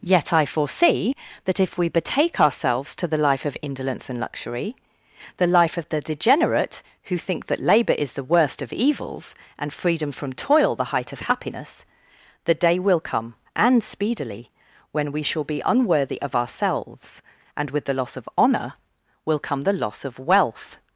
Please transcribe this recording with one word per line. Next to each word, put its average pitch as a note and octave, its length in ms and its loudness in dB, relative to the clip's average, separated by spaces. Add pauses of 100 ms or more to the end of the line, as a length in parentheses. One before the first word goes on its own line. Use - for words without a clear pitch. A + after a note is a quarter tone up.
"Yet E3+ 320 2
I D#3 140 4
foresee D#3+ 680 2 (300)
that - 140 0
if F#3 180 2
we F3 100 2
betake C#4 520 0
ourselves C#3 560 2
to - 120 -4
the D3+ 140 0
life C#3 240 2
of C#3+ 160 -4
indolence C3+ 480 -6
and B2 100 -6
luxury, B2 560 -6 (640)
the F#3 80 2
life F3 320 4
of E3 120 -6
the D3+ 120 0
degenerate D#3+ 800 0 (240)
who F3 140 -2
think - 260 -6
that - 140 -2
labour F3+ 340 2
is C#3 200 -2
the C3+ 100 -6
worst D3+ 400 2
of B2 100 -8
evils - 600 -2 (240)
and D3 120 -6
freedom D#3 400 -2
from C3+ 220 -8
toil A3+ 420 2
the B2 160 -2
height B2+ 220 -2
of - 80 -12
happiness, - 640 -6 (600)
the E3 100 4
day F3 240 2
will F3+ 220 2
come, A#2 340 -6 (200)
and A#3 280 4
speedily, C3 680 -6 (420)
when D3 200 -2
we D3+ 100 -4
shall D3+ 220 -2
be D3 180 -4
unworthy E3 580 2
of - 160 -6
ourselves, - 840 -4 (340)
and C#3+ 140 -4
with C#3 160 -2
the C#3 80 -2
loss C3 240 -4
of A#2+ 180 -10
honour F#3 380 2 (500)
will D3+ 160 0
come C#3 220 -4
the F3+ 180 0
loss A2 240 -4
of B2+ 140 -8
wealth. C#3 600 0 (180)